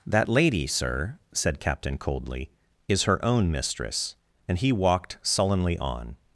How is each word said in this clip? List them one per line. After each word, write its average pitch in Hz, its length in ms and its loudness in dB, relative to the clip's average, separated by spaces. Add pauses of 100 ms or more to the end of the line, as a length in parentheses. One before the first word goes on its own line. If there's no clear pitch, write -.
"That 107 240 2
lady, 113 380 2
Sir," 69 500 -4 (160)
said - 260 0
Captain 69 380 -2
coldly, 65 520 -6 (380)
"is 98 160 2
her 95 200 2
own 113 280 4
mistress." - 640 -4 (320)
And 92 100 0
he 131 140 0
walked 92 500 0
sullenly 95 560 2
on. 60 400 -6 (180)